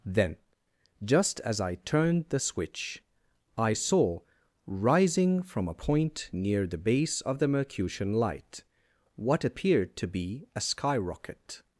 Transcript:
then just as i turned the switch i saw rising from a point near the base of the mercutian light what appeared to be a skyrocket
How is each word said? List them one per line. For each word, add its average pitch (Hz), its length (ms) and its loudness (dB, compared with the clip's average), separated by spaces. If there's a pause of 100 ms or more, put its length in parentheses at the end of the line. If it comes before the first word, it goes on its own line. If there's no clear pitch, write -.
then 92 320 0 (640)
just 143 380 2
as 107 200 -2
i 90 140 -2
turned 165 540 2
the 139 100 0
switch - 640 -6 (540)
i 113 160 2
saw 110 460 2 (460)
rising 180 760 2
from 95 240 -4
a 85 80 -6
point - 580 0
near 98 360 0
the 85 100 -4
base 120 440 0
of 135 180 -4
the 147 100 2
mercutian 104 640 -2
light 107 500 -2 (540)
what 127 260 0
appeared 131 560 0
to 101 120 -4
be 95 460 -6
a 117 60 -6
skyrocket - 1040 -6 (180)